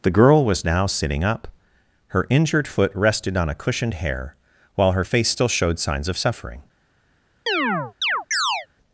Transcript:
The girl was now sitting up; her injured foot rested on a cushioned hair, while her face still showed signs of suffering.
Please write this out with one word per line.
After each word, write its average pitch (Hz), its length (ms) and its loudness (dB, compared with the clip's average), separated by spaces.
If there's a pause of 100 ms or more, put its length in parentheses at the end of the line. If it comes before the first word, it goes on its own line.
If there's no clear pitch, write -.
The 95 80 2
girl 135 320 6
was 104 220 -2
now 90 220 0
sitting 73 360 -2
up; 107 240 -2 (600)
her - 220 -2
injured 151 380 2
foot 98 280 2
rested 101 400 0
on 82 140 0
a 73 40 -4
cushioned 117 420 -4
hair, 67 400 -6 (400)
while 95 180 4
her 95 100 0
face 117 280 0
still 123 200 0
showed 85 300 0
signs 71 280 -4
of 90 120 -4
suffering. - 440 -6 (2250)